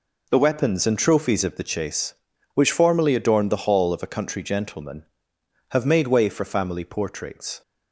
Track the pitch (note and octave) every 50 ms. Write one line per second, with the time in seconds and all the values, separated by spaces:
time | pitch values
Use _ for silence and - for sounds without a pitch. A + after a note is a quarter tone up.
0 | _ _ _ _ _ _ - C3 C3+ D3+ D3+ - D3 A#2+ F#2+ F2+ - A2+ A2 -
1 | - - D#3+ D3+ - - A2 F2+ G2 F2 - - - - - E2+ D#2+ D2+ - -
2 | - - _ _ _ _ _ _ _ _ _ - C#3+ - - - E3+ E3+ E3+ E3
3 | D#3+ D3 C3 A#2 G2 A#2 A2 G#2+ G#2 G2+ G#2+ G2+ - - G#2 F#2+ F2+ F2 F2 D#2+
4 | - - - A2+ G2 - - G2+ - - G2+ G2+ G#2 G#2 - - D2 C#2+ C#2 D2+
5 | - _ _ _ _ _ _ _ _ _ _ _ _ _ - C3 A2+ C#3 D#3+ E3
6 | D3 B2 B2+ B2 A2 G2+ - - G2+ - - G2+ F#2+ F2+ F2 F2 E2+ _ - G#2
7 | G2+ F#2+ - - - C#2 - _ - - - - _ _ _ _ _ _